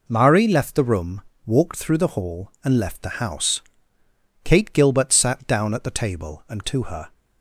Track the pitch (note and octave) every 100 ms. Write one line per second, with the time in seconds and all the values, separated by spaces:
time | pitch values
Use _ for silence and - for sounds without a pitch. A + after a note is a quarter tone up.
0 | _ A2+ C3 F3 A3+ D#3+ - - B2 G#2
1 | E2+ G2+ - _ - A#2 E3+ - - D#3+
2 | F3+ - F2+ E2+ G2 _ C#3 B2+ F#2+ -
3 | - - A2+ D2 - - _ _ _ _
4 | _ _ _ _ - F3 A3 - C#3+ C3
5 | B2+ - B2 C3 - A2+ G#2+ A#2 C3 -
6 | A2 F2 D#2+ D2+ _ G#2+ - C3+ A2 D#2+
7 | D2+ _ _ _